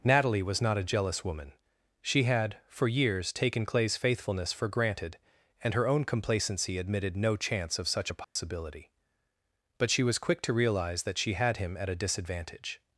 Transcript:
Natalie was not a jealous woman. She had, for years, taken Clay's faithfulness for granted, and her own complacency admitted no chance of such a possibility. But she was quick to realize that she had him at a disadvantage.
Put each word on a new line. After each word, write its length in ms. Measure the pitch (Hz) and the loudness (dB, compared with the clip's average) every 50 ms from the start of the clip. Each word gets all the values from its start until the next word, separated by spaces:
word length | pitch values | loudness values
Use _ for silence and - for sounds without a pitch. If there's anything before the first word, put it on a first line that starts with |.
| - | 6
Natalie 380 | 120 131 143 135 127 107 101 | 6 6 6 6 4 2 2
was 200 | 92 95 98 - | 0 0 0 2
not 180 | 120 110 107 104 | 2 2 2 0
a 40 | 92 | 0
jealous 400 | 90 - 107 98 92 85 - - | 2 2 2 2 0 -2 -2 -4
woman. 300 | 98 80 76 71 71 - _ _ _ _ _ _ _ _ _ | -4 -4 -4 -8 -12 -16 _ _ _ _ _ _ _ _ _
She 220 | - - - 143 123 | -6 2 2 4 4
had, 340 | 123 127 117 110 107 - - _ | 4 2 2 0 -2 -4 -10 _
for 200 | _ - - 135 | _ -2 0 0
years, 440 | 117 117 139 139 113 98 92 90 - | 2 2 2 2 2 2 0 -2 -4
taken 340 | - - 131 127 - 120 107 | -2 0 0 0 0 0 -2
Clay's 320 | - - 120 113 107 - | 0 2 2 2 2 0
faithfulness 540 | - - 127 123 - - - 98 92 87 - | 0 0 0 0 0 -2 -4 -4 -2 -2 -4
for 160 | - - 117 | -4 -4 -4
granted, 500 | 107 - 120 117 110 98 - - 82 - - _ _ _ _ _ _ _ _ - | -2 0 0 0 0 0 -4 -8 -10 -10 -14 _ _ _ _ _ _ _ _ -4
and 120 | - - | -2 0
her 120 | 120 117 | 0 2
own 180 | 123 139 151 143 | 2 2 0 0
complacency 760 | - - 117 - - 113 104 - - 101 92 - - 92 90 | 0 -2 -2 2 2 0 2 0 -2 -2 -4 -4 -4 -4 -4
admitted 360 | 90 95 104 101 95 95 87 | -2 0 -2 0 0 -2 -2
no 220 | 98 104 110 110 | 0 0 0 0
chance 400 | 101 - - 117 98 87 82 - | 0 -2 -2 -2 -2 -2 -4 -4
of 100 | - 90 | -4 -2
such 240 | - - 107 98 - | -2 -2 -2 -2 -4
a 40 | - | -8
possibility. 800 | - - _ _ - - 85 87 85 80 76 73 78 - _ _ _ _ _ _ _ _ _ _ _ _ _ _ _ _ _ _ | -8 -12 _ _ -8 -6 -6 -6 -6 -6 -8 -10 -14 -18 _ _ _ _ _ _ _ _ _ _ _ _ _ _ _ _ _ _
But 140 | _ 123 113 | _ 0 2
she 120 | - - 127 | 4 4 4
was 140 | 120 113 | 2 2
quick 240 | - - - 175 - - | 2 2 0 0 0 0
to 100 | - 120 | 0 2
realize 500 | 113 120 117 104 95 85 87 87 90 - | 4 4 4 4 2 0 0 -2 -4 -4
that 140 | 104 92 | -4 -4
she 160 | - - 113 98 | -2 0 -2 0
had 240 | 85 123 120 110 | 2 2 2 2
him 180 | - 101 87 92 | 0 -4 -4 -4
at 140 | 85 98 95 | -4 -2 -4
a 60 | 90 | -2
disadvantage. 840 | 87 101 92 - - 90 87 90 85 82 - - - - - - - _ _ _ | -2 -2 -2 -2 -4 -4 -6 -6 -6 -6 -10 -14 -12 -12 -12 -12 -12 _ _ _